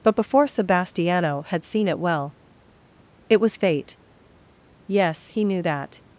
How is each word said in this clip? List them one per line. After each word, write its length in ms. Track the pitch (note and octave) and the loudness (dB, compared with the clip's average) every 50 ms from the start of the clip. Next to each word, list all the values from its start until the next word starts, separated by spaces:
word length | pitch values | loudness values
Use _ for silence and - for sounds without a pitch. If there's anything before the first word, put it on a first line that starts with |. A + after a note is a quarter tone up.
| - | 2
But 120 | A3+ G#3+ | 2 0
before 320 | - G#3+ - - C4+ D4 | 0 -4 2 2 2 2
Sebastiano 960 | C#4+ - - G3 F3+ F#3+ F3+ F3+ - - - E3+ F3 F3+ F3+ E3+ D3+ C#3+ C#3+ D3 | 2 0 -4 0 2 0 0 0 -2 -2 -2 0 2 2 0 0 -2 -4 -4 -6
had 180 | - F#3+ E3 - | -6 -6 -6 -6
seen 240 | - - G#3+ G#3+ F#3 | -4 -2 -2 0 0
it 100 | - - | -2 -2
well. 380 | E3 F3 E3+ D3+ C#3 D3 - _ - _ - - _ _ _ _ _ _ _ _ _ _ _ _ _ _ | -2 -2 -2 -2 -4 -6 -10 _ -20 _ -20 -20 _ _ _ _ _ _ _ _ _ _ _ _ _ _
It 120 | A3 G3 | 4 4
was 160 | A3 A3 - | 4 0 0
Fate. 420 | - G#3 F#3 D#3 C#3+ - - - _ - _ - _ _ _ - - _ _ _ _ _ _ - _ - | 0 0 0 0 0 -4 -8 -18 _ -20 _ -20 _ _ _ -20 -20 _ _ _ _ _ _ -20 _ -8
Yes, 420 | - G3 G3+ F#3+ E3 D#3+ - - - | -2 0 2 2 0 -2 -6 -14 -6
he 160 | - A3 G#3+ | -2 -2 0
knew 180 | G3+ F#3+ F3+ | 0 0 0
that. 400 | F3 E3+ D3+ C#3+ C#3 - - - - - - | -2 -2 -4 -4 -6 -12 -16 -20 -20 -20 -20